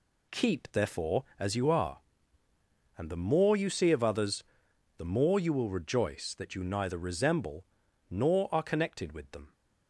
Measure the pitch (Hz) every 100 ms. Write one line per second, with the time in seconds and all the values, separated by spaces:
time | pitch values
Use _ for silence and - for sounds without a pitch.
0 | _ _ _ - 247 156 - 104 104 -
1 | 80 104 - - 101 113 139 160 82 67
2 | _ _ _ _ _ _ _ _ _ -
3 | 80 85 90 156 202 208 196 - 180 143
4 | 113 107 104 - - _ _ _ _ _
5 | 82 104 151 202 165 139 113 92 80 127
6 | 90 69 - - - 92 90 101 92 87
7 | 90 87 143 170 87 78 _ _ _ _
8 | _ 101 143 190 196 160 - 156 156 -
9 | 85 78 71 - 71 _ _ _